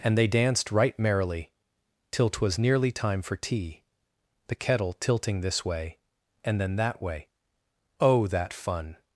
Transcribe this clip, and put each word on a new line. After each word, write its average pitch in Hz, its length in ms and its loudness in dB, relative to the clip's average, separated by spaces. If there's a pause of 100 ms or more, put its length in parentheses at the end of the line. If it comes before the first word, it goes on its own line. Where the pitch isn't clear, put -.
And 110 140 4
they 113 100 6
danced 117 440 2
right 107 260 2
merrily 95 540 0 (600)
Till 120 180 2
'twas 101 300 0
nearly 127 320 2
time 101 300 -2
for 95 160 -6
tea, 92 460 -6 (640)
The - 80 -4
kettle 107 380 -2
tilting 107 480 -2
this 92 220 -2
way 80 360 -6 (440)
and 107 160 0
then 95 160 -2
that 113 260 -2
way 82 260 -6 (720)
oh, 131 260 4
that 90 260 -2
fun! 80 460 -6 (180)